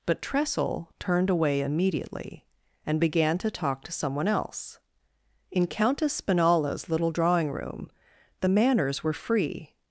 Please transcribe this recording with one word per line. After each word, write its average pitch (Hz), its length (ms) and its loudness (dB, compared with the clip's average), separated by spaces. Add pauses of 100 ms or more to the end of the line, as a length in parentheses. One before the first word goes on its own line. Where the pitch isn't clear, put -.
But 165 160 -2
Tressel - 680 -2 (100)
turned 180 300 2
away 156 320 2
immediately, 160 840 -2 (400)
and 156 140 0
began 160 400 2
to 220 120 -2
talk 139 320 -4
to - 80 -14
someone 143 360 -2
else. - 520 -4 (720)
In 175 160 2
Countess 262 520 0
Spinola's 170 680 2
little 165 220 0
drawing 165 400 2
room - 380 -8 (500)
the 185 80 2
manners 190 560 2
were 156 100 0
free. 180 640 -4 (140)